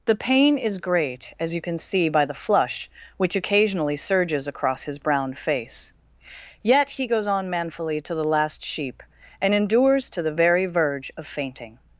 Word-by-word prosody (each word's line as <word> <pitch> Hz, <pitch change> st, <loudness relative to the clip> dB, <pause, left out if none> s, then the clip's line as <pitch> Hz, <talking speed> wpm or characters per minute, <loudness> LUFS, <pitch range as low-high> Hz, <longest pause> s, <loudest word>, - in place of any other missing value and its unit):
The 225 Hz, -3 st, +1 dB
pain 275 Hz, +3 st, +5 dB
is 220 Hz, -7 st, -2 dB
great, 160 Hz, -9 st, -2 dB
as 165 Hz, 0 st, -2 dB
you 170 Hz, -, -3 dB
can 170 Hz, 0 st, -5 dB
see 170 Hz, 0 st, +2 dB
by 150 Hz, -1 st, +3 dB
the -, -, -10 dB
flush -, -, 0 dB, 0.3 s
which 185 Hz, -1 st, +1 dB
occasionally 195 Hz, -6 st, +1 dB
surges 160 Hz, -4 st, +2 dB
across 130 Hz, -2 st, -1 dB
his 145 Hz, -1 st, -3 dB
brown 140 Hz, -3 st, -1 dB
face, 140 Hz, -6 st, -3 dB, 0.7 s
yet 275 Hz, +5 st, +4 dB
he 270 Hz, -2 st, -4 dB
goes 220 Hz, -3 st, 0 dB
on 195 Hz, -2 st, -1 dB
manfully 165 Hz, -2 st, -4 dB
to 170 Hz, -, -3 dB
the 160 Hz, -, -2 dB
last 155 Hz, 0 st, +1 dB
sheep, 135 Hz, -5 st, -4 dB, 0.4 s
and 195 Hz, +1 st, +2 dB
endures 245 Hz, +6 st, +4 dB
to 175 Hz, -, -4 dB
the 155 Hz, -1 st, -3 dB
very 175 Hz, +3 st, +4 dB
verge 155 Hz, -6 st, -2 dB
of 160 Hz, -, -11 dB
fainting. 130 Hz, -6 st, -7 dB
170 Hz, 175 wpm, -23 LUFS, 150-200 Hz, 0.7 s, pain